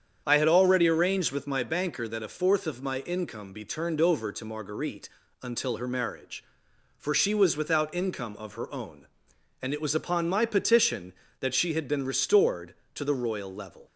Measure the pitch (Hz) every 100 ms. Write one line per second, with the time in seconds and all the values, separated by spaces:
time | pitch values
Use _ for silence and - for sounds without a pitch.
0 | _ _ - 147 151 175 185 185 170 160
1 | 180 196 156 139 139 135 117 165 185 -
2 | 113 110 107 - 185 202 160 123 135 131
3 | 139 180 180 110 98 95 107 - 170 151
4 | 170 143 107 101 110 110 101 104 147 101
5 | - _ _ _ 127 120 131 110 123 127
6 | 113 80 85 - _ _ _ _ _ _
7 | 147 147 196 214 185 143 151 160 151 175
8 | 185 - 117 104 107 - 131 139 98 76
9 | - _ _ _ _ _ 131 147 147 151
10 | - 175 165 190 226 202 - 226 - 107
11 | 90 - _ _ 127 - 175 156 135 143
12 | 131 131 - 202 147 90 87 - _ -
13 | 143 135 120 107 98 95 95 - -